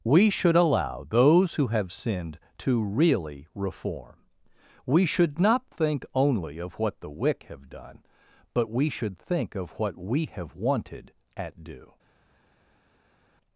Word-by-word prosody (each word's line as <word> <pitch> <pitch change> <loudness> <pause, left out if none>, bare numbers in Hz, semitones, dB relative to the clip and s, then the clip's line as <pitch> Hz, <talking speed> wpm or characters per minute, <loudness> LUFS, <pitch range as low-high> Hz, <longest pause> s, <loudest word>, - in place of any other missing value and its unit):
We 165 - +7
should 175 -3 +3
allow 170 -4 +3
those 155 - +5
who 145 -4 +1
have 105 -6 -1
sinned 90 -7 -5 0.2
to 125 -3 +1
really 100 - +1
reform. 100 -2 -7 0.7
We 165 +9 +4
should 170 -2 +1
not 230 +7 +3
think 150 -4 -1
only 115 - +1
of 90 +3 -9
what 110 -2 -2
the - - -10
wick 75 - -2
have 70 0 -15
done, - - -16 0.5
but 120 -2 0
we 130 +7 +1
should 105 -8 -5
think 175 -9 -3
of 95 -3 -6
what 105 -5 -4
we 120 - -2
have 85 -4 -11
wanted 115 +5 -3 0.2
at - - -9
do. - - -16
120 Hz, 140 wpm, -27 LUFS, 95-155 Hz, 0.7 s, We